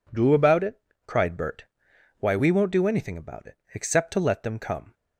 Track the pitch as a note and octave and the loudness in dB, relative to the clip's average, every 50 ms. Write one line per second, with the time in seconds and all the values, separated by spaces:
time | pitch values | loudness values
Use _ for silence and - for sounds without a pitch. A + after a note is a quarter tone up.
0 | _ _ A2+ A2 A#2 C3+ D3 D3+ D3 D3 D#3+ E3+ F#3+ G#3 - _ _ _ _ _ | _ _ -2 2 4 4 4 6 6 4 4 4 0 -4 -8 _ _ _ _ _
1 | _ - - A#2+ F#2+ F2 E2+ F2 E2+ D#2 - - - _ _ _ _ _ _ _ | _ -4 0 0 0 0 -2 -6 -8 -8 -8 -12 -20 _ _ _ _ _ _ _
2 | _ _ _ _ - G#2 G2 G2 C3 E3 F3+ G3 G3+ F#3 F#3+ F#3 F3+ G#3 A3+ G3+ | _ _ _ _ -2 0 0 2 2 2 2 2 0 2 0 0 0 0 -2 -2
3 | - - F2+ E2+ D#2 - B1 - - - _ _ _ _ - G#2+ - - - E3 | -4 -6 -12 -12 -12 -14 -14 -14 -16 -20 _ _ _ _ -14 -10 -8 0 0 0
4 | E3 - - G3+ F3 C3+ G2 - - A2+ A2 A2 - - F#2+ D2 - - _ _ | 0 2 -4 0 0 0 0 0 -4 -8 -8 -8 -6 -8 -8 -8 -8 -18 _ _
5 | _ _ _ | _ _ _